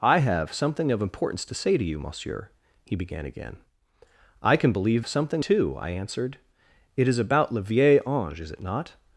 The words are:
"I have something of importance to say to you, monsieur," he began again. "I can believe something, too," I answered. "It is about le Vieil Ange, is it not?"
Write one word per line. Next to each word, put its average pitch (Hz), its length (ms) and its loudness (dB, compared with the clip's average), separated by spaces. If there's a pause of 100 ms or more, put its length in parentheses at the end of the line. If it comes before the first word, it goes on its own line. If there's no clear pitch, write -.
"I 131 160 4
have 92 340 0
something 151 400 -2
of 107 120 0
importance - 420 -4
to - 80 -12
say 196 240 0
to 120 60 0
you, 78 160 -4
monsieur," - 500 -8 (360)
he - 100 -4
began 80 320 -6
again. - 300 -12 (840)
"I 131 160 6
can 135 160 4
believe 110 320 2
something, 151 400 -2
too," 131 360 2
I 76 120 -6
answered. 101 500 -6 (560)
"It 127 120 2
is 123 120 2
about 135 340 0
le 107 80 -2
Vieil 127 420 6
Ange, 95 360 -4
is 80 100 -10
it - 100 -12
not?" 110 360 -8 (200)